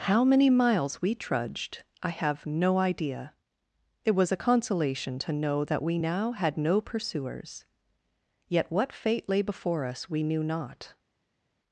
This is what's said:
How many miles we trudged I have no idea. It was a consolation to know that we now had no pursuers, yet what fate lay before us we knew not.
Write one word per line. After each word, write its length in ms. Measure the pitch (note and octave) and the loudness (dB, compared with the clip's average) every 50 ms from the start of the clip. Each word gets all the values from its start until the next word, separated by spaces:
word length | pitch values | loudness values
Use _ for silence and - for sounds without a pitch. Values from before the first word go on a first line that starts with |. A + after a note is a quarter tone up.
| - | 2
How 180 | - G3 A3+ B3+ | 2 2 4 4
many 260 | C4 C4+ C4+ C#4 C4+ | 6 6 6 6 6
miles 500 | B3+ B3 B3 A#3+ A3+ F3 C#3 C#3+ - - | 6 6 6 4 4 2 0 -2 -2 -2
we 140 | - G3 A3+ | -2 -2 -2
trudged 720 | - - - C#3+ A#2+ A#2 B2+ C#3 - - - - - - _ _ _ | -2 -4 -2 -2 -2 -2 -4 -6 -8 -10 -10 -12 -16 -18 _ _ _
I 80 | - E3+ | -8 -8
have 380 | E3 - F3 D3+ D3 D3 - | -4 -2 -2 -2 -2 -2 -4
no 320 | D3+ D3+ D#3+ F3+ F#3 F#3 F#3 | -4 -2 2 2 2 2 2
idea. 560 | F#3 F#3 F3+ - E3 C#3+ C3 B2 B2+ C3+ _ _ _ _ _ _ _ _ _ _ _ _ _ _ _ | 2 0 0 -2 -4 -4 -4 -6 -10 -12 _ _ _ _ _ _ _ _ _ _ _ _ _ _ _
It 120 | A3 G3+ | 2 4
was 160 | F#3 F#3 - | 4 4 2
a 100 | F#3+ - | 2 0
consolation 800 | - A#3+ B3 A#3+ A3+ - G3+ E3+ D#3 C#3 C3+ - - C3+ B2+ C3 | 2 2 2 2 2 0 0 0 0 0 -2 -4 -6 -6 -6 -6
to 140 | - - | -4 -4
know 340 | D3+ D3 D3+ D3 C#3+ D3 D3 | -2 -2 0 0 0 0 0
that 160 | C#3+ D#3 - | 0 -2 -2
we 160 | C#3+ E3 E3+ | 0 0 0
now 380 | E3+ E3+ D#3+ E3+ F#3+ G#3+ A#3 B3 | 0 0 0 0 -2 -2 -4 -2
had 220 | G#3 F#3 D#3 - | 0 -2 -2 0
no 240 | D#3 D3 D#3 F#3 G#3+ | 0 0 2 2 2
pursuers, 880 | G#3 - - A3 - - - D3+ C3+ B2+ B2 B2+ - - - - _ _ _ _ _ _ _ _ _ _ _ _ _ _ _ _ _ | 0 -2 -8 -6 -6 -4 -6 -4 -4 -4 -8 -8 -12 -14 -18 -20 _ _ _ _ _ _ _ _ _ _ _ _ _ _ _ _ _
yet 220 | _ F3 E3+ D#3+ - | _ 0 0 0 0
what 220 | D3+ F#3 B3+ C#4 | 0 -2 -2 -2
fate 360 | - - - A3 A3+ A#3 - | -6 -4 -2 -2 -2 -2 -2
lay 140 | - F#3+ G3+ | -2 0 0
before 440 | G3 G3 F#3+ - - F3 E3+ D#3 C3+ | 0 -2 -6 -4 -4 -2 -2 -2 -2
us 220 | B2 B2+ - - | -4 -6 -8 -10
we 140 | - D#3+ D#3 | -6 -4 -2
knew 220 | D#3 D#3 D#3+ D#3 D#3 | 0 0 0 -2 -2
not. 500 | D#3 D#3+ E3 D3 A#2+ B2+ _ - - - _ _ _ _ _ _ _ _ _ _ _ _ _ _ _ | -2 -4 -4 -6 -8 -12 _ -20 -20 -20 _ _ _ _ _ _ _ _ _ _ _ _ _ _ _